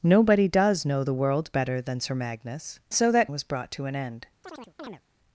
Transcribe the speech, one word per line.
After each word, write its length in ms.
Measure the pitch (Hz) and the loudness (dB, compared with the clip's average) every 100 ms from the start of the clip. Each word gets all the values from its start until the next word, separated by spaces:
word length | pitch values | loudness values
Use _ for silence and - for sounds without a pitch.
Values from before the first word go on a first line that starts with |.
"Nobody 440 | 170 196 220 208 196 | 6 6 6 4 4
does 380 | 190 208 185 | 4 2 2
know 180 | 143 139 | 0 -2
the 100 | 135 | -2
world 380 | 131 139 143 160 | 0 0 0 -2
better 280 | 139 131 127 | -2 -2 -4
than 200 | 123 127 | -4 -6
Sir 160 | - | -4
Magnus," 640 | 131 120 113 120 143 - - _ | -4 -4 -8 -10 -12 -12 -18 _
so 220 | - 233 | 0 4
that 160 | 240 220 | 4 2
was 140 | 143 | -4
brought 260 | - 135 123 | -6 -6 -6
to 120 | - | -8
an 100 | 135 | -6
end. 300 | 139 131 113 - _ 381 - 226 - 262 147 _ _ _ | -6 -8 -10 -18 _ -18 -18 -18 -16 -16 -16 _ _ _